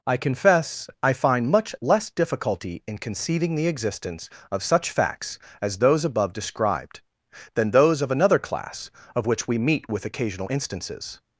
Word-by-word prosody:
I 125 - +2
confess 145 +5 +2 0.2
I 135 - +6
find 125 -1 +2
much 215 +4 +2
less 210 +3 +3
difficulty 135 - -3
in 105 -1 -8
conceiving 165 - -2
the 155 +3 0
existence 105 - -5 0.2
of - - -4
such - - +2
facts - - -2 0.2
as 100 -1 -4
those 155 +6 +5
above 105 - 0
described, 110 +1 -3 0.5
than 110 -2 +1
those 155 0 +6
of 140 - -1
another 185 +9 +5
class, - - -8 0.2
of 120 -1 -2
which 120 0 0
we 120 -1 0
meet 140 +1 0
with 105 -1 -4
occasional 105 -5 -5
instances. 130 -9 -6
125 Hz, 160 wpm, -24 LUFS, 105-160 Hz, 0.5 s, I